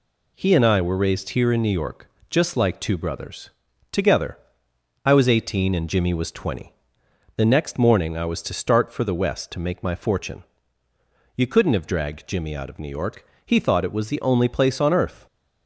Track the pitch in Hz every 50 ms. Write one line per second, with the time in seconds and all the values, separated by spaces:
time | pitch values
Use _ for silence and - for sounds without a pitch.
0 | _ _ _ _ _ _ _ _ - 190 190 139 120 113 107 98 87 87 92 92
1 | 98 98 95 92 - - - 127 120 120 120 117 113 107 98 85 76 62 - _
2 | - _ _ _ _ _ - 165 175 - - 127 107 92 87 - - - 98 82
3 | 90 82 69 64 - - - - - - _ _ _ _ _ _ _ _ - -
4 | 185 202 160 95 78 64 - - _ _ _ _ _ _ _ _ _ _ _ _
5 | _ 139 143 143 127 127 117 113 - - - 98 92 95 95 85 82 82 - 92
6 | 87 90 87 82 82 - _ - - 87 65 58 - - _ _ _ _ _ _
7 | _ _ _ _ _ _ _ - 110 110 123 151 165 - - - 120 120 117 98
8 | 82 80 80 80 85 85 85 - - - 101 - - - 120 120 117 - - -
9 | 120 101 90 82 95 78 - - - _ - 90 85 90 90 _ - 92 87 -
10 | - 113 101 90 - - 65 50 - _ _ _ _ _ _ _ _ _ _ _
11 | _ _ _ _ _ _ _ - 127 123 - 220 220 175 117 95 80 - 95 82
12 | 76 73 78 - - - 101 90 80 78 76 71 69 64 - - 78 71 69 71
13 | 85 107 - - _ _ _ _ _ - 233 226 - - 101 90 87 90 98 107
14 | 107 107 139 - - 131 127 120 123 123 - - 135 131 123 - 143 147 170 180
15 | 113 - - - - _ _ _ _ _ _ _ _